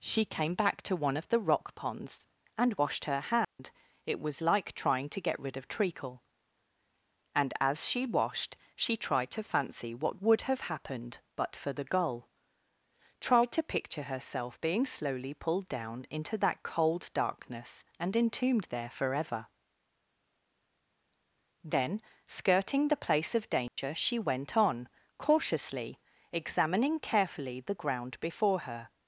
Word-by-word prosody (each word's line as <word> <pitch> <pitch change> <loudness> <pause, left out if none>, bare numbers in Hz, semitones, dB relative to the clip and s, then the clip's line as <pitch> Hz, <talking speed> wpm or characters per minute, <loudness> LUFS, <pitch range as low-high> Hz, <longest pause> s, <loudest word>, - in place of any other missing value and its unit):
She 220 -1 +5
came 160 -2 -1
back 200 +1 +2
to 190 - +1
one 145 -5 +1
of 155 +3 -4
the 235 - +5
rock 225 - +1
ponds - - -5 0.3
and 245 -4 +2
washed 145 0 +1
her 140 -2 +1
hand, 210 - -1 0.3
it - - -2
was 150 -1 -2
like 170 +4 +3
trying 135 +2 0
to 195 - -4
get - - -1
rid 135 -1 -6
of 135 - -9
treacle 140 - -3 1.1
and, 140 -2 +3
as 135 +3 +4
she 250 +1 +4
washed, 235 - 0 0.2
she 230 -2 +3
tried 125 - +1
to 220 - -2
fancy 125 - -1
what 120 +9 -3
would 225 +2 +5
have 265 -9 -1
happened 120 -6 -7 0.2
but - - -2
for 140 - -4
the 140 - -4
gull, 150 -9 -1 0.9
tried 240 -1 +5
to 325 - +4
picture 155 - -2
herself 125 -2 -5
being 180 +11 +2
slowly 135 - -2
pulled 175 +5 -2
down 120 -2 -6
into 155 +8 -3
that - - +1
cold 165 +1 +1
darkness 120 -1 -3 0.2
and 175 +4 -2
entombed 235 -1 +3
there 120 -1 -4
forever. 135 -3 -2 2.1
Then, 155 +6 0 0.2
skirting 195 +10 +3
the 295 -1 +1
place 160 +6 +2
of 225 -2 +1
danger, 135 +3 -1
she 240 +9 +2
went 140 - -2
on, 175 - +4 0.3
cautiously, 305 +2 +1 0.3
examining 190 - +2
carefully 150 - 0
the 165 +11 -4
ground 130 -7 -3
before 190 +3 +1
her. 120 -3 -9
160 Hz, 145 wpm, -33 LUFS, 130-215 Hz, 2.1 s, She